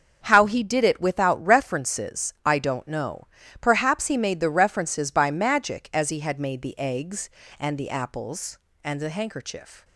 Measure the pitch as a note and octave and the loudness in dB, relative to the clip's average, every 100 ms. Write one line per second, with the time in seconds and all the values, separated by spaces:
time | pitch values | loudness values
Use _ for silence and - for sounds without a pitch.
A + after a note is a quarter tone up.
0 | _ _ - G#3+ G#3 B3 G3+ B3+ A3+ - | _ _ 6 6 6 0 0 4 4 4
1 | F3+ - F#3 D#3 E3 B3 - E3 B2+ - | 0 2 2 2 6 6 6 -4 -4 -6
2 | G2+ - - _ D3+ D3 C#3 B2+ - D#3 | -6 -6 -10 _ 0 0 0 -4 -6 -6
3 | B2+ - - _ - - A#3+ A3 C4 D4 | -6 -8 -16 _ -20 -2 2 2 2 0
4 | - C4+ G#3 F3 D#3+ D#3 G3+ - E3 - | -2 0 0 0 0 4 2 2 -4 -4
5 | C#3+ - C#3+ D#3 A3 C#4+ - A2 - D#3 | -2 0 0 0 0 0 -4 -10 -4 -2
6 | D3+ D#3 D#3 C#3 C#3 C3 C3 - C3+ B2+ | -2 -4 -6 -4 -6 -6 -8 -6 -4 -4
7 | E3 G3 - - - - D3 C#3+ C3+ C3+ | -6 -10 -12 -16 -20 -8 -6 -4 -6 -6
8 | B2 B2 A2+ D#3+ - - _ _ D3 C#3+ | -6 -8 -8 -10 -12 -14 _ _ -8 -6
9 | D3+ E3+ A3 C#3+ - - - - _ | -6 -6 -8 -8 -12 -14 -16 -20 _